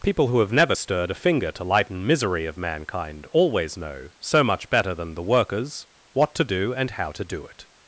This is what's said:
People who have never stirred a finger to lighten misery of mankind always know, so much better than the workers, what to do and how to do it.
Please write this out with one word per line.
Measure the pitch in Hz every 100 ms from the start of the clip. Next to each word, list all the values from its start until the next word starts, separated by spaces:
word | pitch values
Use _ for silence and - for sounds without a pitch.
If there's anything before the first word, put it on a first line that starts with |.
People | - 185 127
who | 120
have | 104
never | 123 160
stirred | 95 - 92 87
a |
finger | 92 180 156 82
to | -
lighten | 90 101 101 92 101
misery | 156 107 87 80
of | 80
mankind | 87 78 76 92 80 76 76
always | 160 180 104 80 -
know, | 80 67 65 _
so | - 156
much | 123 92 -
better | 120 98
than | 85 85
the | 80
workers, | 90 123 110 101 139 - - _ _
what | 135 147 -
to |
do | 131 92 104
and | 127 131
how | - 82
to | -
do | 90 85
it. | - - - _